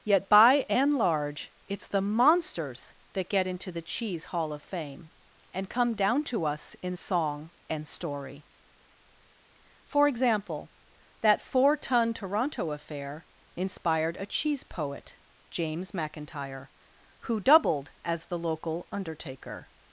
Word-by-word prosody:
Yet 195 -2 +3
by 235 +7 +9
and 280 +3 +3
large 150 - 0
it's 200 0 -6
the 195 - +1
monsters 210 - +2 0.2
that 190 -2 -3
get 195 -2 +2
into 185 0 -4
the 170 -1 -6
Cheese 175 -2 -3
Hall 165 -3 -2
of 150 0 -8
Fame 160 -2 -8 0.4
and 190 +1 -4
come 240 -1 +1
down 225 +7 +2
to 225 - -1
us 150 0 -3
in 180 0 -3
song 160 -4 -2 0.2
and 155 -1 -4
story. 145 -3 -7 1.4
For 290 0 +4
example, 235 -6 0 0.5
that 215 -1 +5
four 275 +3 +4
ton 240 -5 +2
Toronto 210 - -2
affair 150 0 -8 0.3
inspired 170 -3 0
a 195 - -6
cheese 295 +5 0
poet, 140 -4 -7 0.3
James 170 +2 -3
McIntyre, 150 -5 -6 0.5
who 225 -2 -2
doubled 185 - +5
as 170 -1 -2
the 175 -2 -3
local 165 0 -3
undertaker. 160 -8 -7
180 Hz, 130 wpm, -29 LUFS, 155-220 Hz, 1.4 s, by